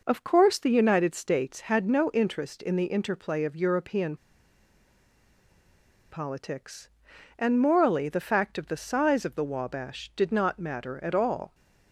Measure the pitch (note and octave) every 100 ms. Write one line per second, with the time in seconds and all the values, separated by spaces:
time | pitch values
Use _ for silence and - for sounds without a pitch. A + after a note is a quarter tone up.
0 | - B3 - E4+ G4 - C4+ A#3 A3 F#3+
1 | E3+ - - D3+ C3 - - A3 F#3+ C4+
2 | D#4 A3+ G#3 - C#3+ - - F3+ F3+ G3+
3 | G3+ F3+ - D#3 D3+ D#3 F3+ F3+ F3 G#3
4 | E3+ D3+ _ _ _ _ _ _ _ _
5 | _ _ _ _ _ _ _ _ _ _
6 | _ E3 D3 C3+ - C3+ - - - _
7 | _ - - - A#3 B3 C#4 F4 D4 D#3
8 | D3 F3 - G#3 G3 - D#3+ D#3 - B3+
9 | D4+ C#4 E3 - D3 C3+ B2+ C#3 C3 -
10 | - - F#3 G#3+ F#3+ - E3+ B2+ B2+ C3+
11 | E3+ F3+ A#3+ D3+ - _ _ _ _